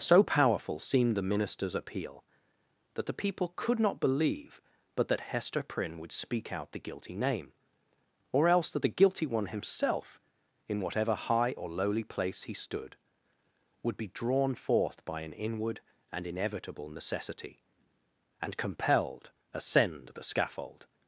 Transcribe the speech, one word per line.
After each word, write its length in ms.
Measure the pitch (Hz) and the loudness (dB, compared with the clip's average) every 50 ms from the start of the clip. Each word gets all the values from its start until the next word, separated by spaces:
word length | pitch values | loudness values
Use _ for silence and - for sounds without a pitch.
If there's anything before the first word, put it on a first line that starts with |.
So 220 | - - 170 185 208 | 8 10 8 8 8
powerful 560 | - - 147 139 127 107 82 - - 82 76 | 8 4 6 6 6 4 2 0 -4 -6 -6
seemed 360 | - - - 127 123 120 110 | -2 2 4 4 6 6 4
the 60 | 98 | 2
minister's 540 | 92 95 101 104 107 98 - - - 92 90 | 2 2 2 2 0 -2 -2 -4 -4 -2 -2
appeal 480 | 92 - - - 98 82 69 69 65 _ _ _ _ _ _ _ _ _ _ _ _ _ _ _ | -4 -4 -4 -6 -6 -6 -6 -10 -14 _ _ _ _ _ _ _ _ _ _ _ _ _ _ _
that 100 | - - | -6 -4
the 160 | - 127 - | -4 -4 -2
people 320 | - 196 - - - - _ | -2 -4 -2 -2 -4 -4 _
could 240 | - - - 240 220 | -2 0 0 2 4
not 200 | 220 202 175 - | 2 2 2 2
believe 600 | - 135 131 143 160 147 104 76 71 69 - - _ _ _ _ _ _ _ | 0 2 2 2 2 0 0 -2 -6 -16 -20 -20 _ _ _ _ _ _ _
but 140 | - 120 - | -2 0 2
that 200 | 113 - - - | 0 -2 -2 -4
Hester 320 | - 120 - - - 143 | -4 -2 -2 -2 -4 -4
Prynne 380 | 135 - - 117 95 82 82 82 | -4 -4 -4 -4 -4 -4 -4 -8
would 120 | 82 85 | -6 -6
speak 400 | - - - _ 123 113 - - | -6 -6 -2 _ -2 -4 -2 -4
out 200 | 107 101 - _ | -6 -6 -6 _
the 80 | - 90 | -10 -10
guilty 360 | - - 73 73 - - 90 | -8 -8 -10 -10 -10 -10 -6
name, 360 | 98 123 139 131 92 73 69 _ _ _ _ _ _ _ _ _ _ _ _ _ _ _ _ | -2 -2 0 -2 -2 -6 -10 _ _ _ _ _ _ _ _ _ _ _ _ _ _ _ _
or 180 | - 139 160 175 | 0 4 4 6
else 220 | 175 180 165 - | 4 4 2 0
that 120 | - 143 | -2 0
the 140 | - 117 - | 0 0 6
guilty 320 | - 190 196 - - 165 | 6 6 6 6 0 -2
one 200 | 131 117 110 104 | 0 0 -2 -2
himself 760 | 92 110 104 - - - - 277 269 139 82 - - - - _ _ _ _ _ _ _ _ _ - | -2 -4 -6 -4 -4 -2 0 0 0 0 -2 -4 -8 -20 -20 _ _ _ _ _ _ _ _ _ -4
in 100 | 104 104 | -2 -2
whatever 380 | 98 87 - 107 107 110 107 | -2 0 0 0 2 2 0
high 360 | - - - 117 117 120 123 - | -2 0 2 2 2 2 2 0
or 120 | - - 85 | -4 -8 -6
lowly 360 | 82 90 98 104 104 113 113 | -2 0 0 2 0 0 -4
place 400 | _ - - 92 92 92 - - | _ -4 -2 -2 -2 -4 -6 -8
he 100 | - 98 | -8 -8
stood, 400 | - - - - 76 65 - - _ _ _ _ _ _ _ _ _ _ _ _ _ _ _ _ _ | -10 -8 -6 -6 -6 -6 -10 -16 _ _ _ _ _ _ _ _ _ _ _ _ _ _ _ _ _
would 140 | - 117 107 | -4 -4 -4
be 100 | - 110 | -4 -8
drawn 480 | 95 _ - 117 120 131 135 135 135 127 | -8 _ -4 -2 0 0 2 2 0 -2
forth 500 | - - - 123 110 90 76 - - _ | -4 0 2 4 4 4 2 -2 -8 _
by 180 | - 80 80 | -6 -6 -6
an 100 | 80 80 | -6 -8
inward 480 | - - 107 113 113 110 107 113 110 - _ _ _ _ _ _ | -8 -6 -4 -4 -2 -2 -4 -4 -4 -6 _ _ _ _ _ _
and 140 | - 90 87 | -8 -6 -6
inevitable 600 | 87 87 90 98 107 104 92 - - 80 76 76 78 | -6 -4 -2 -2 -2 -4 -6 -8 -10 -10 -10 -10 -10
necessity, 720 | 76 85 - - - 85 - - 80 - - 71 67 _ _ _ _ _ _ _ _ _ _ _ _ _ _ _ _ _ | -8 -6 -4 -4 -4 -4 -4 -8 -8 -10 -12 -14 -16 _ _ _ _ _ _ _ _ _ _ _ _ _ _ _ _ _
and 160 | - - 95 | -8 -6 -6
compelled 760 | - - 101 92 - - 151 143 117 87 67 65 65 - - _ _ _ _ | -4 -4 -6 -4 -2 2 2 4 4 2 0 -8 -12 -16 -20 _ _ _ _
ascend 600 | - - - - - 143 117 92 80 71 64 - - | -8 -6 -6 2 4 4 2 2 -2 -10 -14 -14 -12
the 80 | - | -8
scaffold. 640 | - - - - 98 - - - 71 65 69 - - _ _ _ _ | -8 -4 -2 -2 -2 -2 -4 -10 -10 -10 -12 -18 -20 _ _ _ _